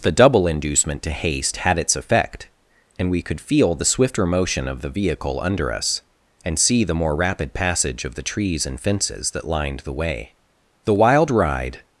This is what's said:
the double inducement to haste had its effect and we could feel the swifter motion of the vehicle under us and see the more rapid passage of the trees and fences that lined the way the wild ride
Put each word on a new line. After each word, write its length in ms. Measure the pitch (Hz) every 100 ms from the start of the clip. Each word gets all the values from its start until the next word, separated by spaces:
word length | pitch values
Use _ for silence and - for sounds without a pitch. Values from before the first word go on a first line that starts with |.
the 100 | 92
double 360 | 80 131 117 87
inducement 560 | 76 73 71 78 73
to 80 | 82
haste 460 | 73 87 69 - -
had 200 | 92 85
its 180 | 76
effect 540 | 69 - 113 - - - _ _ _ _ -
and 140 | 92
we 100 | 90
could 180 | - 80
feel 360 | - 151 101
the 100 | 87
swifter 400 | - - 127 -
motion 420 | 87 90 90 - 65
of 140 | 65
the 80 | 73
vehicle 500 | 69 95 73 71 65
under 320 | 90 95 67
us 300 | 53 - - _ _ _ _
and 140 | 90 82
see 260 | - 123
the 120 | 92
more 200 | 82 80
rapid 380 | 76 90 - 73
passage 500 | - 92 85 71 62
of 120 | 69
the 80 | 73
trees 420 | 69 - 101 78
and 140 | 71 67
fences 520 | 101 101 - - -
that 160 | - -
lined 340 | 80 71 67
the 120 | -
way 400 | 67 82 62 52 _ _ _ _ _
the 100 | -
wild 340 | 104 113 143 160
ride 520 | 113 82 65 64 - _ _